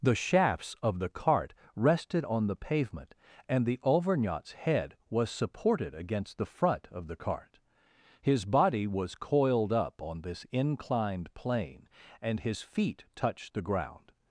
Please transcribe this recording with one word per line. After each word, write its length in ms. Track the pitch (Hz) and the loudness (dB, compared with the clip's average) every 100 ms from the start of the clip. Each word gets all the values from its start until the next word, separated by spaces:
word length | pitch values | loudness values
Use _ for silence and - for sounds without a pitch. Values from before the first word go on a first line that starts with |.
The 120 | 127 | 4
shafts 600 | 113 - 180 170 90 - - | 2 4 4 4 0 -8 -2
of 160 | 113 90 | -2 0
the 100 | 90 | -4
cart 440 | - - 131 71 - - | 0 2 2 0 -14 -14
rested 500 | - 127 170 - 175 | 2 2 2 0 -2
on 220 | 143 113 104 | 0 0 0
the 80 | |
pavement, 580 | 95 - 151 131 80 - - - - - | -2 -2 -2 -2 -6 -14 -20 -20 -20 -2
and 180 | 127 | 0
the 140 | 117 123 | 2 0
Auvergnat's 720 | 135 156 175 175 104 78 - | 2 2 2 0 0 -2 -8
head 420 | - - 139 71 - _ | -6 0 0 -2 -12 _
was 200 | 113 117 | -2 -2
supported 640 | - - - 214 220 85 | -2 -4 0 0 0 -2
against 440 | 76 90 104 98 - | -8 -4 -4 -4 -6
the 80 | |
front 420 | 107 - 175 131 - | -8 0 0 0 -6
of 160 | 90 80 | -12 -10
the 80 | |
cart. 440 | - - 82 - _ _ _ _ _ _ _ | -6 -4 -4 -6 _ _ _ _ _ _ _
His 240 | - 135 | 0 0
body 420 | 98 127 185 117 104 | 4 4 4 2 -2
was 280 | 95 90 | -2 -4
coiled 560 | - - 147 135 120 104 | -8 0 2 4 2 2
up 280 | 113 80 - | 2 0 -6
on 200 | 78 82 | -8 -8
this 240 | 85 87 - | -8 -10 -6
inclined 840 | 123 147 143 - 123 104 92 82 | -2 0 -2 -2 -2 -2 -4 -8
plane 540 | - 123 120 76 65 - - - - | -8 -4 -4 -4 -10 -20 -20 -20 -8
and 180 | 113 110 | -4 -2
his 220 | 117 104 | -2 -4
feet 440 | - - 190 - - | -4 -2 -2 -2 -16
touched 380 | - 117 - - | -4 -4 -2 -8
the 80 | 107 | -8
ground. 500 | 87 95 67 - _ _ _ | -2 -2 -2 -10 _ _ _